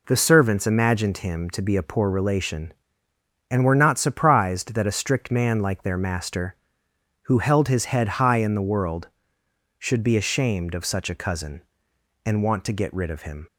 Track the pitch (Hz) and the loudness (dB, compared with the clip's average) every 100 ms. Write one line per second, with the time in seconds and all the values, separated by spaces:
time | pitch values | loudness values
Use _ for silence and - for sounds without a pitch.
0 | - 127 - 160 117 101 110 110 117 110 | 0 0 6 6 6 2 0 2 2 2
1 | 104 92 92 85 87 - 98 95 87 - | 0 -2 -6 -6 -6 -4 -2 -2 -2 -2
2 | 101 95 98 98 - 78 80 _ _ _ | 0 0 0 -2 -4 -8 -10 _ _ _
3 | _ _ _ _ _ 127 127 135 151 127 | _ _ _ _ _ 2 4 6 4 2
4 | 147 - 160 131 92 92 - 110 101 - | -4 2 4 4 4 -2 -4 -2 -2 -4
5 | - 131 - 120 120 110 98 92 98 92 | -2 -2 0 0 0 0 -2 -2 -4 -2
6 | 92 90 - 92 90 - _ _ _ _ | -2 -4 -6 -6 -6 -10 _ _ _ _
7 | _ _ - 123 139 147 135 127 - 127 | _ _ 0 0 4 2 4 0 0 -2
8 | 110 - 127 117 107 104 98 104 90 85 | -2 2 2 2 0 0 0 0 -2 -4
9 | - _ _ _ _ _ _ _ - 123 | -10 _ _ _ _ _ _ _ -2 0
10 | 113 110 - - 131 98 85 87 - 98 | 2 0 0 -2 0 -2 -4 -6 -6 -6
11 | 90 87 - 85 78 73 _ _ _ _ | -6 -6 -6 -6 -8 -12 _ _ _ _
12 | _ _ 113 107 104 107 - 98 98 92 | _ _ -2 0 0 -2 -4 -4 -4 -4
13 | 85 78 78 76 78 | -6 -6 -10 -14 -16